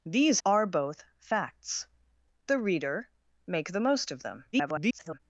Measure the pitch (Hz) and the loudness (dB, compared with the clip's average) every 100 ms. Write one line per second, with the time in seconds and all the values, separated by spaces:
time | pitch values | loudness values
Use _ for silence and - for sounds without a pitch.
0 | 165 214 302 233 196 208 214 165 139 151 | 0 4 4 4 4 4 4 0 -2 -6
1 | - _ - 214 143 _ - - - _ | -18 _ -2 -2 -2 _ -8 -8 -10 _
2 | _ _ _ _ - 277 208 165 139 165 | _ _ _ _ -2 0 2 0 -2 -4
3 | 247 _ _ _ - 170 151 190 247 277 | -8 _ _ _ -6 -4 -2 -2 0 0
4 | - 131 107 95 - 254 143 151 190 - | -2 -8 -10 -12 -2 -2 0 0 -2 -2
5 | - 139 | -10 -12